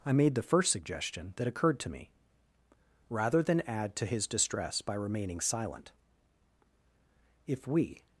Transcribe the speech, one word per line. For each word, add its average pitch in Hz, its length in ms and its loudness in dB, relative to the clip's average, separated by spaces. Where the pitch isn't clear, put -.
I 139 100 2
made 143 200 6
the 120 100 0
first - 280 4
suggestion 85 640 -6
that 120 120 -4
occurred 147 340 2
to - 80 -6
me, 69 200 -10
rather 117 340 2
than 170 180 4
add 107 360 -4
to 113 100 0
his 107 180 0
distress - 560 -2
by 101 140 -4
remaining 101 440 -4
silent. 95 520 -4
"If 135 220 -6
we 135 340 0